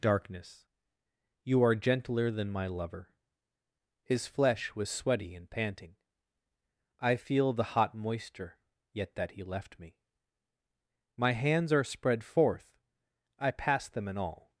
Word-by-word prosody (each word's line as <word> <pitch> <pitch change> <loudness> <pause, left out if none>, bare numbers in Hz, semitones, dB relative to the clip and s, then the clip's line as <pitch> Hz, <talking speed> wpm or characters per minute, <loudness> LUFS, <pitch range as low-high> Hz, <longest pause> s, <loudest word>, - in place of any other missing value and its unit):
Darkness, 100 -4 -1 0.8
you 130 0 +4
are 115 -1 +7
gentler 120 0 +1
than 105 -2 -3
my 95 -1 -3
lover, 90 -2 -8 0.9
his 125 -3 0
flesh 130 -6 +1
was 105 -1 -3
sweaty 120 -9 -1
and 90 0 -17
panting, 100 -5 -5 1.0
I 120 0 +4
feel 135 +1 +2
the 115 -1 -2
hot 110 -1 +4
moisture 110 0 -7 0.4
yet - - -6
that - - -4
he 100 - -12
left 95 +1 -9
me. 85 -2 -20 1.2
My 125 +1 +4
hands 155 +7 +2
are 145 -2 +6
spread 120 -1 0
forth, - - +2 0.6
I - - +1
pass - - 0
them 100 - -6
in 100 0 -6
all 90 -5 -6
110 Hz, 135 wpm, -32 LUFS, 95-125 Hz, 1.2 s, are